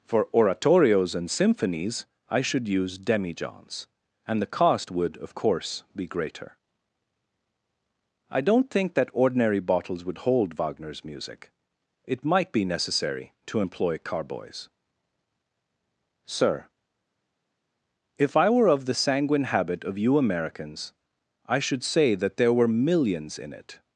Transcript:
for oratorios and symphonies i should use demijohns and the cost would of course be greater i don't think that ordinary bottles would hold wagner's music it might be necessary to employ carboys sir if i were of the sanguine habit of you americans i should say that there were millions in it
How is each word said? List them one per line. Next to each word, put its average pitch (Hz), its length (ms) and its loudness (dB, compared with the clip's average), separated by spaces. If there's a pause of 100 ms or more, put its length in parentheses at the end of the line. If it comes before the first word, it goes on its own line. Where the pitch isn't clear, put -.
for 107 280 0
oratorios 110 800 4
and 87 140 -4
symphonies 110 760 0 (240)
i 127 120 0
should 131 260 -2
use 95 320 0
demijohns 87 880 -6 (400)
and 110 140 -2
the 101 100 -4
cost 156 400 2
would 87 260 -2
of - 180 -14
course - 480 -2 (120)
be 95 100 -6
greater - 520 -8 (1700)
i 135 120 0
don't 233 280 2
think 190 240 0
that 131 180 2
ordinary 123 480 2
bottles 90 460 -2
would 87 140 -6
hold 117 360 0
wagner's 76 480 -8
music 67 480 -16 (540)
it 127 200 -8
might 175 260 0
be 104 140 0
necessary 76 680 -6 (140)
to 113 140 -2
employ 87 380 -2
carboys 67 720 -10 (1600)
sir 80 420 -2 (1500)
if 139 180 0
i 170 140 6
were 240 180 4
of 143 180 4
the 123 100 -2
sanguine 143 500 0
habit 90 400 -2
of 98 120 -6
you 123 200 2
americans 82 760 -4 (540)
i 127 120 -2
should 139 240 -4
say 139 320 2
that 98 220 -2
there 120 160 4
were 120 140 4
millions 113 720 0
in 71 140 -10
it - 260 -20 (180)